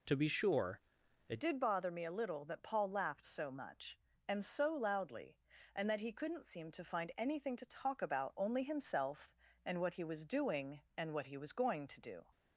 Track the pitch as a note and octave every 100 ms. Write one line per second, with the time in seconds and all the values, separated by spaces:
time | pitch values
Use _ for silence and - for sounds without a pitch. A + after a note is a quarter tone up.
0 | - C#3 D3+ - G3+ C#3+ F#2 F#2+ _ _
1 | _ _ - A#2+ D#4+ C4+ B3 F#3+ F3+ E3+
2 | E3 F#3+ A3 D3+ D3 E3 - A3 G3+ G3
3 | F3 F3+ - - C#3+ C3+ G#2 - - -
4 | _ _ - G3+ G3+ - D4 D#4 G#3+ G3+
5 | E3 A2+ C2+ - _ - - - G#3 G#3+
6 | A3+ A3 D#4 E4 - F3+ D#3+ - E3+ E3+
7 | E3+ - B3 D4+ C#4 B3 - - C4+ C4+
8 | D#3+ C3+ C3+ - G3+ B3 C4+ D4+ - D#3
9 | C3+ D3 - _ - _ - F3+ F3+ F3+
10 | D#3+ D#3 D#3 C4+ C4+ D3 C3+ C#3+ _ -
11 | D#3+ D3+ C3+ C#3 D3 - B3 E3 C#3 -
12 | B2 F2+ - _ _